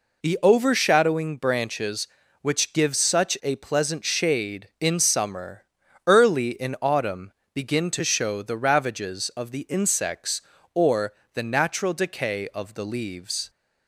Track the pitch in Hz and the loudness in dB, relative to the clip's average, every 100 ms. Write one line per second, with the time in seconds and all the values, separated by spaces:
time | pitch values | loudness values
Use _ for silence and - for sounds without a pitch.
0 | _ _ 160 185 185 233 262 254 - 156 | _ _ -4 4 6 6 4 0 4 4
1 | 160 160 156 143 135 123 113 - 107 104 | 4 0 -4 -2 0 0 -2 -4 -6 -6
2 | - _ _ _ 139 143 - 160 151 139 | -10 _ _ _ -2 -2 0 2 0 2
3 | - 170 185 - 143 135 - 147 147 160 | 2 2 0 -2 -4 -4 -2 0 0 -4
4 | - - 170 131 104 101 104 _ 160 170 | -4 0 2 0 -2 -8 -14 _ -2 2
5 | - 127 104 92 90 98 _ _ _ _ | 2 2 -2 -6 -12 -16 _ _ _ _
6 | - 202 240 147 120 - 131 131 135 147 | 4 6 6 4 -2 -4 -6 -2 0 0
7 | 113 92 95 _ _ - 131 151 175 - | 0 -6 -12 _ _ -10 -2 -2 0 -2
8 | - - 110 101 104 113 135 147 131 107 | -2 0 -2 -4 -6 -2 2 2 2 -6
9 | 98 92 - - 120 131 - 185 202 - | -8 -6 -8 -8 -8 -8 -4 -2 0 0
10 | 87 85 - - _ _ _ 170 165 113 | -2 -4 -6 -8 _ _ _ 2 2 2
11 | 104 _ _ - 117 131 165 - 190 170 | -2 _ _ -8 -2 0 0 -2 -4 -2
12 | 185 - 117 101 98 104 101 110 104 120 | -6 -4 -4 -4 -6 -8 -10 -8 -6 -6
13 | 107 90 92 - - _ _ _ | -8 -10 -10 -10 -10 _ _ _